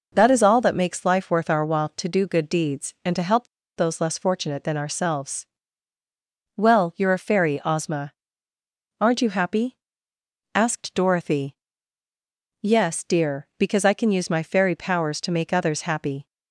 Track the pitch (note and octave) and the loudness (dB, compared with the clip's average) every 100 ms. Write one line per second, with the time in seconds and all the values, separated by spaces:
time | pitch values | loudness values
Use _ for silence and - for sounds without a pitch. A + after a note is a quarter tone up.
0 | _ - A#3 C4 G3+ A#3 A3+ - F3+ - | _ 4 4 6 6 4 2 0 -4 -2
1 | F#3 F#3 - E3+ E3 D#3 D3+ D#3 D3+ - | 0 0 0 -2 0 -2 0 -2 -4 -6
2 | F3+ F#3+ G3 E3 D3+ F3 D#3 C3+ - _ | -2 -2 0 -2 0 -2 -2 -4 -10 _
3 | F3+ F3 F3 A#3 _ _ _ - E3+ - | -4 -4 0 -2 _ _ _ -4 -4 -2
4 | D#3+ - F#3+ F#3 D#3+ C#3+ - D3+ D3 - | -4 -2 -2 -2 -4 -6 -4 -6 -6 -4
5 | F3+ D3 C#3 - - _ _ _ _ _ | -4 -4 -6 -12 -12 _ _ _ _ _
6 | _ _ _ _ _ - G#3+ A3+ E3+ - | _ _ _ _ _ 0 4 4 2 0
7 | F#3+ F#3 - G#3 E3 C#3+ D#3+ D#3 - D3+ | 0 0 0 0 2 0 -2 -4 -4 -8
8 | C#3+ _ _ _ _ _ _ _ _ _ | -8 _ _ _ _ _ _ _ _ _
9 | G#3+ B3 A#3 F#3+ F3+ G#3+ B3 _ _ _ | 0 2 0 0 -2 -2 -2 _ _ _
10 | _ _ _ _ _ G3 A#3 - - - | _ _ _ _ _ 0 0 -2 -6 0
11 | F#3 F3+ - D3 C#3 _ _ _ _ _ | 2 2 0 -2 -2 _ _ _ _ _
12 | _ _ _ _ _ _ G3+ A3+ F3+ - | _ _ _ _ _ _ 2 2 2 -4
13 | - F3 D3+ C#3 - _ G3 G#3 G3 G#3 | 0 0 2 -4 -10 _ 0 2 2 2
14 | A3+ F#3+ F3 E3 D#3+ F#3+ F#3+ E3+ - F3 | 0 0 0 -4 0 0 2 0 -2 -2
15 | D#3 D3 - E3+ E3 F3+ E3+ D#3 - D#3 | -2 -4 -4 -4 0 0 0 -2 -4 -4
16 | D3 C#3 - _ _ | -4 -8 -12 _ _